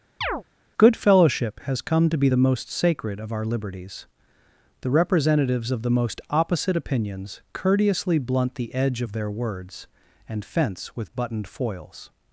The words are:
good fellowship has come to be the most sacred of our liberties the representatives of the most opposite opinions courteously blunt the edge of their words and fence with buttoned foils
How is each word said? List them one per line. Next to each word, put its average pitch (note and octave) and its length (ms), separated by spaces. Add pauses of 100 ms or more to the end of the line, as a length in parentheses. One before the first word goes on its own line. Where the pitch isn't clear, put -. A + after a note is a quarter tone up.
(760)
good A3+ 160
fellowship F3 640
has C3+ 200
come D#3+ 300
to D#3 80
be C3+ 100
the C3 120
most C3 360
sacred A2+ 460
of A2 120
our A2 140
liberties G2 640 (760)
the - 80
representatives C#3 800
of A#2+ 140
the A#2+ 80
most A#2+ 280 (120)
opposite E3 440
opinions G#2 680 (120)
courteously F#3+ 640
blunt B2+ 380
the A#2 180
edge C3 300
of A2+ 100
their G#2+ 180
words G2+ 600 (400)
and A2 160
fence - 500
with A2 200
buttoned A2+ 320
foils F#2 640 (220)